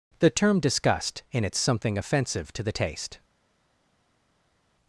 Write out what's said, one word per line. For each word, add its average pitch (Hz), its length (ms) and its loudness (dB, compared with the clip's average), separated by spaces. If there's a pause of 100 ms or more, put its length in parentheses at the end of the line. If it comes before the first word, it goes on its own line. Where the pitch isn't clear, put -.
(180)
The 165 140 6
term 208 280 2
'disgust,' - 600 0 (100)
in 120 140 -2
its - 140 -4
something 110 400 0
offensive 101 540 -2
to - 100 -8
the 104 100 -2
taste. - 480 -6 (1700)